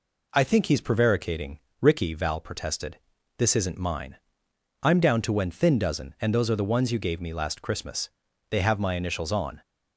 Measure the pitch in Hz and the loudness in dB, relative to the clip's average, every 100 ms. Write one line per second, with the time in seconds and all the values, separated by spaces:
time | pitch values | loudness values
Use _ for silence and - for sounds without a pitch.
0 | _ _ _ 139 135 220 - 139 - 110 | _ _ _ 0 4 2 4 0 2 2
1 | 120 98 - 82 69 73 _ _ 131 151 | 4 2 -2 -6 -6 -10 _ _ 4 4
2 | 85 78 82 80 - - 80 - 73 - | -2 -2 -2 -4 -8 -8 -6 -6 -8 -12
3 | _ _ _ - 117 120 90 82 90 73 | _ _ _ -2 0 2 -2 -4 -4 -4
4 | 67 - _ _ _ _ _ _ 139 175 | -8 -16 _ _ _ _ _ _ 2 4
5 | 165 117 110 104 92 - 175 127 92 76 | 4 2 0 0 -2 2 2 4 0 -4
6 | 69 - 110 113 113 107 101 120 127 117 | -10 -4 0 0 0 0 0 0 0 -2
7 | 92 85 85 80 76 - - - - - | -2 -4 -4 -4 -6 -6 -6 -6 -6 -8
8 | - _ _ _ _ 107 101 104 98 90 | -10 _ _ _ _ 0 0 0 -2 -2
9 | 90 - 82 104 71 78 _ _ _ | -4 -4 -4 -2 -4 -10 _ _ _